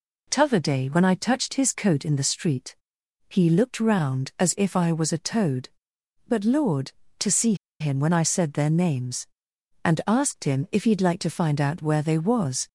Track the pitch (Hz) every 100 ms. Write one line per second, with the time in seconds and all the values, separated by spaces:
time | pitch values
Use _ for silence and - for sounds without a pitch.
0 | _ _ _ - 294 208 147 135 131 160
1 | 185 185 - - - - 269 - 208 143
2 | 165 139 139 - 175 127 - - _ _
3 | _ _ _ - 170 165 254 - 220 202
4 | 143 131 131 - 180 - 202 185 170 160
5 | 160 160 - 226 175 127 - _ _ _
6 | _ _ _ 220 208 285 269 139 135 _
7 | - _ 208 - 233 196 _ _ 151 135
8 | 151 170 160 - 165 147 147 165 180 131
9 | 123 127 - _ _ _ _ _ 175 160
10 | - 233 285 - 151 135 156 208 226 196
11 | 180 175 170 - 165 143 143 170 151 151
12 | 151 160 170 240 151 131 -